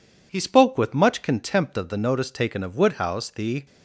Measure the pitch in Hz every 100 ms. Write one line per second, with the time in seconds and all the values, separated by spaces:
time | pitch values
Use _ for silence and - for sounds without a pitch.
0 | _ _ _ 185 - 170 165 - 113 139
1 | 208 - - 123 - 196 143 110 87 104
2 | 117 131 127 - 117 101 95 104 208 -
3 | 87 98 - - 110 135 139 _